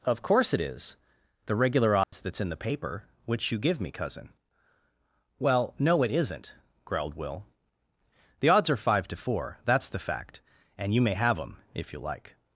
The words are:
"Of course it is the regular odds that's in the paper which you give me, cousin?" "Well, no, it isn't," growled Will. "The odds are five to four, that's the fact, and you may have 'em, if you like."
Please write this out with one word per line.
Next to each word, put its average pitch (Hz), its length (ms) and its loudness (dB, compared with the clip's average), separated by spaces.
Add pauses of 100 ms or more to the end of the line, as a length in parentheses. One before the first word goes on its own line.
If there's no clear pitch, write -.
"Of 120 180 0
course 233 320 4
it 107 80 0
is 67 360 -6 (480)
the 107 100 0
regular 120 400 4
odds 95 260 2
that's - 200 -4
in 95 80 -2
the 80 80 -4
paper 101 480 -6 (200)
which 117 260 -2
you 110 80 -2
give 151 200 0
me, 82 120 -4
cousin?" - 420 -8 (1040)
"Well, 123 380 2
no, 151 260 4
it 110 80 2
isn't," 110 440 -2 (300)
growled 76 300 -4
Will. 78 300 -8 (960)
"The 143 100 4
odds 175 200 4
are 139 80 2
five 104 320 2
to 92 60 -4
four, 90 500 -6
that's 127 220 2
the 95 120 -6
fact, - 420 -8 (360)
and 98 160 -2
you 120 80 4
may 110 120 2
have 107 260 0
'em, 62 180 -10 (160)
if - 200 -8
you 73 60 -10
like." 69 360 -8 (200)